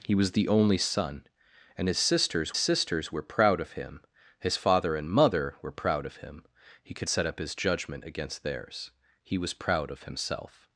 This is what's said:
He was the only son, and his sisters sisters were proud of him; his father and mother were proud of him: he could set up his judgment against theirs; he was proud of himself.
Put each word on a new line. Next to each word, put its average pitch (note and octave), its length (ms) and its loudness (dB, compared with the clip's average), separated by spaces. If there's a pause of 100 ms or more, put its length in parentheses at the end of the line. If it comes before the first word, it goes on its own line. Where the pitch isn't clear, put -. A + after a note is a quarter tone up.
He G#2 120 2
was G2 160 4
the - 160 4
only G#2+ 300 6
son, D2 500 -4 (500)
and F#2 100 0
his F2 120 0
sisters - 580 0
sisters - 560 -2
were - 100 -4
proud G2+ 380 2
of D#2 140 -8
him; C2+ 280 -10 (380)
his - 160 -2
father F2 400 4
and D2+ 140 -4
mother F#2 520 4
were D2 100 -8
proud D2+ 320 -2
of D2 140 -10
him: C#2+ 260 -14 (380)
he - 140 -14
could - 140 -6
set E2+ 180 0
up D#2 120 -6
his D#2+ 160 -6
judgment E2+ 500 -4
against D#2 380 -8
theirs; - 480 -8 (320)
he F#2+ 160 -4
was F2 160 -4
proud D#2+ 340 0
of - 140 -12
himself. - 600 -10 (120)